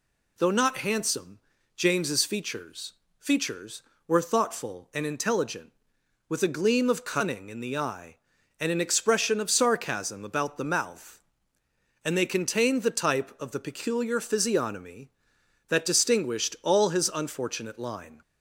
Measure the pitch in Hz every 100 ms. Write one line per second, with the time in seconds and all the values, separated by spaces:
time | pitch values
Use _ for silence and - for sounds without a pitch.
0 | _ _ _ _ 175 208 262 254 196 220
1 | - 117 90 101 _ _ _ - 175 180
2 | 151 147 - 208 - 104 85 - - _
3 | _ _ - 285 - 92 107 - _ _
4 | - 170 165 226 208 - 117 90 - 147
5 | 151 147 202 226 131 95 80 _ _ _
6 | _ _ _ 160 180 143 202 247 247 233
7 | - - 190 104 98 117 123 143 143 92
8 | 85 - _ _ _ _ 160 170 170 -
9 | - 220 - 214 214 - 240 226 - 110
10 | 95 98 104 147 143 - 135 170 95 87
11 | - - _ _ _ _ _ _ _ _
12 | 156 180 180 185 175 220 240 262 214 -
13 | 165 135 131 - 139 139 - - - 233
14 | 233 233 - 214 202 185 117 101 90 92
15 | 143 _ _ _ _ _ _ 165 165 -
16 | - 226 135 113 - - 165 196 208 175
17 | 165 156 156 - 120 - 110 110 120 104
18 | 82 76 _ _